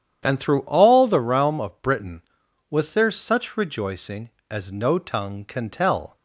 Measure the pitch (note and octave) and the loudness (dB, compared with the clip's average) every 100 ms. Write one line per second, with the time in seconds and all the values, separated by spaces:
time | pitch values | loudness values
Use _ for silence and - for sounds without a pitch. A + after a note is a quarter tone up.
0 | _ _ C3+ C3+ - C#3 - D#3 G#3+ B3+ | _ _ -2 -2 0 0 0 6 8 8
1 | C4 F3+ A#2 C3 C#3+ D3+ G#2 _ B2+ B2+ | 6 2 2 2 0 -2 -8 _ -2 -2
2 | F#2+ E2 _ _ _ _ _ D3+ D3+ G#3+ | -4 -14 _ _ _ _ _ -2 0 0
3 | A3 - - A#3+ - - F#3+ - G2 F#2 | 0 -2 -2 -2 -2 -6 -4 -4 -4 -6
4 | - G#2 A#2 _ _ G#2+ F#2+ G2+ A#2+ F3 | -8 -10 -12 _ _ -8 -6 -2 0 0
5 | F3 A2+ G2+ G2+ G#2 C3 A2 - F#3 G#2 | -2 -4 -4 -8 -8 -8 -8 -2 0 0
6 | D#2 _ | -6 _